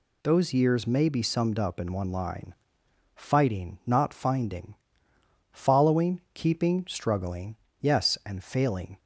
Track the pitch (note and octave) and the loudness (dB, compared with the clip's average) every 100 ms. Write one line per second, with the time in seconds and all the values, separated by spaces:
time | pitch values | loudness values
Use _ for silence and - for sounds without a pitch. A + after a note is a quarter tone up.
0 | _ _ D3 E3+ E3+ B2+ B2+ B2 A#2 C3 | _ _ 0 2 2 2 2 2 2 2
1 | D#3+ B2+ G#2+ - A2+ G#2+ G2 - F2+ F#2 | 2 0 -2 0 0 0 -2 -4 -6 -4
2 | F#2+ F#2 F2 - - - _ _ _ _ | -4 -4 -4 -8 -12 -18 _ _ _ _
3 | _ - - C#3+ C#3 G2+ F2 F2 - B2 | _ -20 0 2 2 0 -8 -10 0 0
4 | D3 - B2+ C3 A2 F2+ F2 - _ _ | 0 -2 -2 -2 -4 -6 -12 -20 _ _
5 | _ _ _ _ _ - - C3+ D#3 D#3 | _ _ _ _ _ -2 2 6 6 4
6 | F3 F3+ _ - E3 E3 F3 F3+ F3+ - | 0 -4 _ -2 -2 0 0 0 -4 -6
7 | A#2 G2+ F2+ F2 G2 A2+ _ _ C#3+ C3+ | -2 0 -2 -6 -10 -14 _ _ 2 2
8 | - - - F#2+ - C3 C3 F#2 F2+ G2 | 0 -4 -6 -10 -4 -2 0 -2 -6 -14